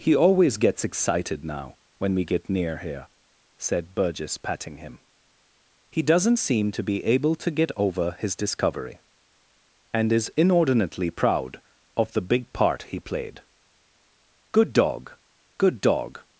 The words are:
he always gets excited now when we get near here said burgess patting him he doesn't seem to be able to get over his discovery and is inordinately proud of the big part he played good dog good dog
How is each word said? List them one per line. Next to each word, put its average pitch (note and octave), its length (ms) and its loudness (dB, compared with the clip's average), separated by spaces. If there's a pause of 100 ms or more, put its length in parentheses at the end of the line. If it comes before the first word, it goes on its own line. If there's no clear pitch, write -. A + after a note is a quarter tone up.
he D#3 140 4
always E3 420 4
gets G#2+ 260 0
excited E2 600 -4
now C#2+ 320 -10 (220)
when G2 160 0
we F#2 100 0
get F2 240 -2
near E2+ 300 -2
here C#2+ 300 -10 (500)
said F2 360 -4
burgess F2 440 -2
patting D#2 400 -8
him C#2+ 220 -16 (880)
he D#3+ 120 -2
doesn't F3+ 360 4
seem G#2+ 380 0
to G#2+ 100 -4
be G2+ 200 -2
able C3 300 2
to - 160 -4
get D#3 260 -2
over F2+ 360 0
his - 240 -6
discovery C#2 640 -4 (920)
and A2+ 200 2
is A2+ 240 2
inordinately C3+ 760 2
proud D#2 500 0 (360)
of A2+ 160 0
the A2 80 0
big A#2+ 320 -2
part E2+ 380 0
he F2+ 100 -8
played D2 400 -8 (1120)
good F3+ 220 2
dog C#2 380 0 (440)
good C#3 240 0
dog C#2 400 0 (200)